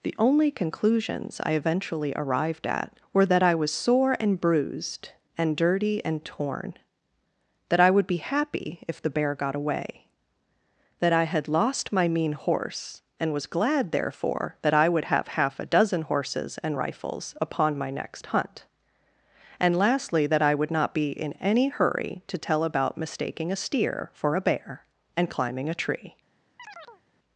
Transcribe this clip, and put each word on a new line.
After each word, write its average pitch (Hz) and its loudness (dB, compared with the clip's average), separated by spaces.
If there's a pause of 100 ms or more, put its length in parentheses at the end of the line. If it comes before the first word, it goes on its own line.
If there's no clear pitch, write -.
The - -4
only 294 4
conclusions 214 0
I - 0
eventually 156 0
arrived 147 -2
at - -2 (200)
were 196 6
that 180 4
I 175 6
was 156 0
sore 262 2
and 202 2
bruised 165 0 (280)
and 156 0
dirty 190 2
and 156 -4
torn - -6 (960)
that 175 2
I 180 8
would 196 4
be 175 0
happy - -4
if - -8
the 151 -2
bear 147 0
got 139 -2
away 147 -4 (920)
that 170 4
I 165 4
had 156 -2
lost 185 0
my 180 2
mean 165 0
horse - -4 (180)
and 160 -2
was 143 -4
glad 226 0
therefore - -4
that 151 2
I 151 6
would 170 2
have - 0
half 139 -2
a 160 -6
dozen 185 2
horses 147 -4
and 151 -4
rifles - -6
upon 151 0
my 135 -4
next - -10
hunt - -4 (920)
and 175 4
lastly 196 2
that 151 2
I 147 4
would 151 -2
not 160 0
be 151 0
in 147 -6
any 240 2
hurry - -2
to - -6
tell 156 0
about 143 0
mistaking - -6
a 196 -2
steer - -2
for 151 0
a 185 0
bear, - -2 (320)
and 175 2
climbing 127 -2
a 170 -2
tree. - -6 (1200)